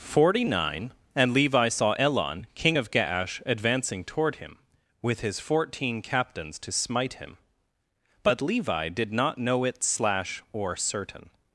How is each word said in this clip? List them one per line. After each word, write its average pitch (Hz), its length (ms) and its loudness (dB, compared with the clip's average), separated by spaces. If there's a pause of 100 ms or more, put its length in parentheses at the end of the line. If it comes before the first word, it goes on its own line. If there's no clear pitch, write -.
Forty 190 440 4
nine, 87 440 -2 (220)
And 127 200 4
Levi 131 340 4
saw 110 300 2
Elon, 104 560 0
king 165 240 2
of 120 160 -2
Gaash, 92 520 0
advancing 117 600 -2
toward 156 320 -2
him, - 240 -16 (420)
with 117 200 -2
his 101 180 -4
fourteen 143 600 -2
captains 85 600 -4
to - 120 -10
smite 127 420 -2
him, - 240 -16 (840)
but - 180 4
Levi 131 500 0
did 104 220 -2
not 127 280 0
know 127 240 2
it 127 180 -2
slash 98 680 -2
or 98 240 -2
certain. - 540 -6 (240)